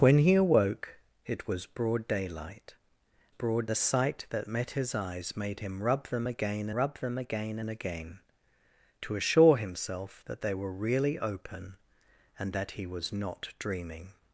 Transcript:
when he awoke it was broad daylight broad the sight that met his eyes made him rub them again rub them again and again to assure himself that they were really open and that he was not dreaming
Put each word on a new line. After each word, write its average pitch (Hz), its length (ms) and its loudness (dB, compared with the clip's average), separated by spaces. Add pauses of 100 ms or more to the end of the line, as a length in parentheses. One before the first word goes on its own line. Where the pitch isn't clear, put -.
when 135 160 8
he 156 160 6
awoke 135 640 4 (300)
it - 200 -6
was 90 200 -4
broad 113 400 -2
daylight 90 680 -6 (580)
broad 113 400 0
the 110 60 2
sight 131 540 2
that 107 180 -4
met 117 240 -2
his 127 240 -2
eyes 90 400 -4
made 104 240 -4
him 98 240 -6
rub 135 240 0
them 120 200 -2
again 104 480 -2
rub 139 240 -2
them 123 200 -4
again 110 420 -4
and 110 100 -4
again 85 520 -8 (840)
to 107 120 -6
assure 156 420 8
himself 95 680 -8
that - 160 -8
they 101 140 -2
were 95 180 -4
really 123 460 0
open 98 580 -6 (600)
and 98 160 -4
that 98 160 -2
he 95 160 -8
was 87 260 -6
not 101 360 -6 (100)
dreaming 87 560 -6 (180)